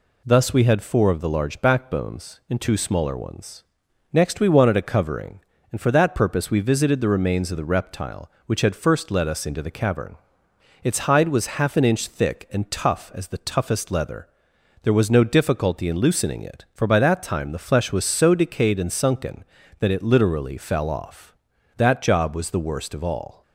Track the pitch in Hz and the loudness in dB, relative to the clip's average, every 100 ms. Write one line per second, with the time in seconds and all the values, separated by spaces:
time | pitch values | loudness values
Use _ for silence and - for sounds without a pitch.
0 | _ _ 120 123 - 135 120 107 - 127 | _ _ 2 2 4 4 4 2 2 2
1 | 101 82 82 78 73 - 127 127 - 80 | 4 2 -2 -2 -2 0 0 0 -2 -6
2 | 55 55 - - _ 120 - 104 - 90 | -6 -12 -16 -20 _ -4 -2 -2 0 -2
3 | 73 65 50 50 - - _ _ _ _ | -2 -4 -10 -14 -18 -20 _ _ _ _
4 | _ 151 175 - 208 147 120 101 - 110 | _ 0 0 0 4 6 6 2 0 -2
5 | 78 62 50 98 _ _ _ 107 123 139 | -2 -6 -10 -16 _ _ _ -4 2 2
6 | 180 - 104 92 - 107 104 135 147 139 | 2 2 0 0 0 -2 0 0 0 0
7 | 110 98 92 90 90 82 78 92 - - | 0 0 0 0 -2 -6 -2 -2 -2 -10
8 | 69 50 - _ - 110 110 - 160 160 | -10 -10 -18 _ -6 0 0 0 0 0
9 | - 95 78 78 - 73 76 - 110 78 | -2 -2 -2 -4 -6 -8 -8 -4 -4 -4
10 | 50 - _ _ _ _ _ _ 127 - | -10 -16 _ _ _ _ _ _ -6 -4
11 | - 143 165 131 - - 143 - 123 110 | 2 2 4 0 -2 -4 -2 2 2 2
12 | - - 90 60 - 101 101 - - 95 | -4 -2 -2 -2 -8 -8 -6 -2 -2 -2
13 | - 90 92 92 - - - 110 - 87 | -8 -14 -10 -10 -4 -4 -2 -4 -2 -4
14 | 73 55 - _ _ _ _ _ - 107 | -4 -10 -16 _ _ _ _ _ 0 2
15 | 107 120 113 156 151 123 95 87 87 85 | 4 4 6 2 2 0 -2 -2 -4 0
16 | 135 180 82 58 53 - - - 107 107 | 0 0 -4 -6 -12 -16 -20 -6 2 4
17 | 143 185 - 82 71 80 - 127 - 95 | 4 0 -2 -6 -4 -10 0 0 2 -4
18 | - - 160 175 165 - 110 98 87 - | -2 2 2 4 0 0 0 0 -4 -2
19 | 135 127 - - - _ _ - 104 95 | -2 -2 -6 -12 -20 _ _ -4 -2 0
20 | 110 123 101 78 67 67 - 82 76 69 | 4 4 4 0 -6 -10 -4 -2 -2 -6
21 | 50 - - _ _ _ _ - 117 135 | -8 -20 -20 _ _ _ _ 0 2 2
22 | - 90 80 80 82 95 78 71 - 73 | 2 2 0 -4 -4 -4 -4 -6 -8 -8
23 | 85 65 50 _ _ | -6 -6 -10 _ _